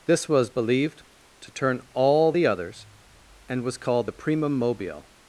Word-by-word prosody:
This 170 Hz, +1 st, +2 dB
was 135 Hz, -8 st, +3 dB
believed 130 Hz, +7 st, -1 dB, 0.4 s
to -, -, -18 dB
turn 130 Hz, -2 st, -1 dB
all 145 Hz, +5 st, +5 dB
the 170 Hz, +1 st, +2 dB
others, 100 Hz, +3 st, -2 dB, 0.6 s
and 125 Hz, -1 st, -4 dB
was 125 Hz, 0 st, -5 dB
called 120 Hz, -2 st, -1 dB
the -, -, -7 dB
primum 150 Hz, -3 st, -1 dB
mobile. 120 Hz, 0 st, -4 dB
130 Hz, 160 wpm, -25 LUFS, 120-155 Hz, 0.6 s, all